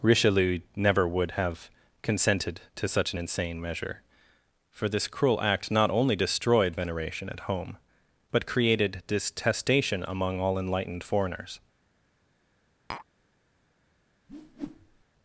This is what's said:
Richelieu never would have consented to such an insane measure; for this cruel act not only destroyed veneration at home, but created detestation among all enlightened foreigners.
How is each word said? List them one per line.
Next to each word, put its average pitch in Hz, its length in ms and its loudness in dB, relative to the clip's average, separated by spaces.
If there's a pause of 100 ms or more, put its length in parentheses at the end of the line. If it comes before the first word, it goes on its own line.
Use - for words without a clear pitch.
Richelieu 98 600 4 (160)
never 98 300 4
would 87 240 0
have 90 380 -4 (340)
consented 98 580 0 (160)
to 101 100 -4
such - 260 0
an 87 60 -4
insane 85 460 -4
measure; - 400 -8 (680)
for 107 200 -4
this 104 180 0
cruel 127 320 2
act 104 300 0
not 107 200 4
only 120 260 2
destroyed 95 600 2
veneration 85 540 -6
at - 180 -10
home, 95 300 -6 (520)
but - 160 0
created 104 640 2
detestation 107 960 0
among 92 320 -2
all 95 200 0
enlightened 92 440 -4
foreigners. 95 600 -4 (3500)